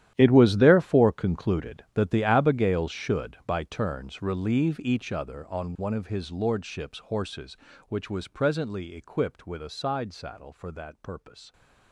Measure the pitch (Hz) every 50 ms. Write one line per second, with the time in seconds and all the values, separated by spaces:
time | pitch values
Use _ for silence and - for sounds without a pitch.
0 | _ _ _ - 131 120 127 135 123 107 101 101 123 147 180 185 - - - 131
1 | 117 107 - - - 98 85 - - 110 95 80 - 113 - - - _ _ 110
2 | 104 90 - 110 107 107 110 131 143 151 139 120 110 98 92 85 82 80 - -
3 | - - 107 80 60 - - - _ - 87 82 82 _ - - 113 87 71 65
4 | 67 67 - - 98 95 95 92 95 107 117 127 151 165 156 - - 123 123 117
5 | - - 101 78 71 67 67 71 78 - 92 90 90 87 87 90 95 101 107 110
6 | 98 - 107 98 85 80 87 87 110 117 113 101 87 - - 98 76 69 - -
7 | - _ 110 107 104 - - - 67 - - _ - - - - - _ 107 104
8 | - - 104 95 90 - _ - 135 147 151 160 151 110 101 98 90 82 85 85
9 | _ - - - 147 - _ - - 90 87 80 78 76 - - - 135 139 135
10 | 123 101 - - - 69 104 - 65 69 76 _ - 90 80 82 78 76 76 _
11 | - - 90 78 _ - - - - - _ _ _ _ _ _ _ _